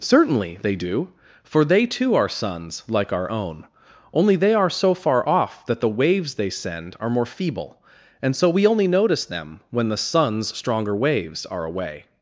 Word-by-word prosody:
Certainly 115 - +3
they 100 -2 0
do, 95 - -4 0.3
for 155 0 +3
they 185 +9 +5
too 245 0 0
are - - +4
suns 85 -6 -6
like 105 -3 -1
our 90 0 -2
own, 95 -8 -6 0.5
only 190 +6 +4
they 200 +4 +4
are 195 -5 +3
so 190 0 +2
far 130 -9 +1
off - - 0
that - - -2
the 115 - +2
waves 145 - +1
they 100 -3 -2
send 85 -1 -8
are 115 +2 -3
more 120 0 +1
feeble, 160 +4 -7 0.4
and 130 0 0
so 180 - +4
we 190 +4 +4
only 210 -3 +4
notice 190 +5 +2
them 80 -3 -9
when 120 -2 -1
the 105 - -2
sun's 110 -8 0
stronger 110 -4 -2
waves 100 - -1
are - - -6
away. 80 -3 -7
120 Hz, 185 wpm, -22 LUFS, -, 0.5 s, they